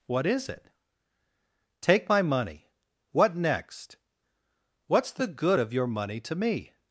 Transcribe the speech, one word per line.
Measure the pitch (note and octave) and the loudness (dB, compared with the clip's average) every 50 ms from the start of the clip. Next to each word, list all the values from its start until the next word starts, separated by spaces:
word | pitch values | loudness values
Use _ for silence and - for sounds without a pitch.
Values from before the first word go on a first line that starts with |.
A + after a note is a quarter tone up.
| _ | _
"What | - B2 B2+ C3+ | -2 -2 0 2
is | F3 B3 C4+ - - | 0 0 -2 -4 -8
it?" | F2 - _ _ _ _ _ _ _ _ _ _ _ _ _ _ _ _ _ _ _ _ _ _ _ _ | -12 -12 _ _ _ _ _ _ _ _ _ _ _ _ _ _ _ _ _ _ _ _ _ _ _ _
"Take | - - F3+ G#3+ - | 4 4 4 4 4
my | - G#3 G3+ | 2 2 2
money." | F#3 D#3+ C3+ B2+ A#2 F2+ D2+ - _ _ _ _ _ _ _ _ _ _ | 2 2 0 0 -2 -4 -8 -14 _ _ _ _ _ _ _ _ _ _
"What | - C#3+ G3 A3 E3+ | 2 4 4 4 2
next? | F3 E3+ D#3+ B2+ F2 - - - - - _ - _ _ _ _ _ _ _ _ _ _ _ _ _ _ _ _ _ _ | 0 0 0 0 -2 -4 -12 -20 -20 -20 _ -20 _ _ _ _ _ _ _ _ _ _ _ _ _ _ _ _ _ _
What's | - D#3+ A#3 C4 - | 2 2 2 2 0
the | - - C4 | -6 -6 -6
good | G#3+ D3 A#2 D#3 F3 G3 | -6 -4 -2 0 2 2
of | D3 A#2 A2 A#2+ | 2 0 -2 -2
your | B2+ B2+ | -2 -2
money | B2 A2+ G#2+ G#2 G2+ G#2 A2+ | -2 -2 -4 -4 -4 -6 -10
to | - - D#3+ | -8 -8 -6
me?" | F3 G#3+ A#3 G#3 A2+ D#2 - _ _ _ _ | -2 -2 -2 -2 -4 -8 -12 _ _ _ _